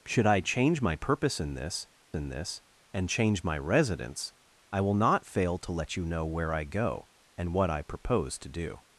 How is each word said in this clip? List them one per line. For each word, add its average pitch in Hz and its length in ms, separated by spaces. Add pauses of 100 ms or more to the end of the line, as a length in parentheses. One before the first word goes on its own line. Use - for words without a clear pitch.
Should 110 220
I 104 140
change 135 400
my 87 140
purpose - 440
in 73 140
this 69 340 (260)
in 73 140
this, 67 340 (320)
and 92 160
change 107 340
my 78 160
residence, 78 720 (380)
I 98 100
will 101 140
not 120 300
fail 90 340
to - 120
let 82 260
you 90 80
know 82 200
where 80 280
I 78 100
go 78 460 (280)
and 87 160
what 92 160
I 76 140
propose - 560
to 71 100
do. 78 320 (180)